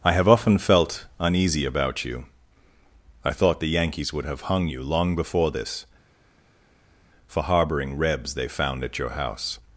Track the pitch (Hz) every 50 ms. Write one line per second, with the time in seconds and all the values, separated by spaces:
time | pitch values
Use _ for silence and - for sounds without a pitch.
0 | - 87 85 92 90 101 117 113 - 113 101 98 - - 98 87 82 - - -
1 | - - - - 85 85 90 90 95 90 76 76 69 65 64 73 67 67 - -
2 | - 62 60 62 60 - _ _ _ _ _ _ _ _ _ _ _ _ _ -
3 | _ - - - - 67 67 - 95 90 80 - 80 80 80 85 85 82 - -
4 | 71 - 80 76 65 76 71 67 - - 95 95 90 78 65 64 92 139 80 85
5 | 87 90 87 82 82 - - 87 82 78 67 60 - - - - - _ _ _
6 | _ _ _ _ _ _ _ _ _ _ _ _ _ _ _ _ _ _ _ _
7 | _ _ _ _ _ _ - 80 76 80 90 87 85 76 78 71 67 67 69 71
8 | 78 80 76 65 58 - 69 69 64 62 - - 76 69 65 65 64 58 - -
9 | 67 62 64 76 69 60 52 - - - - - - - -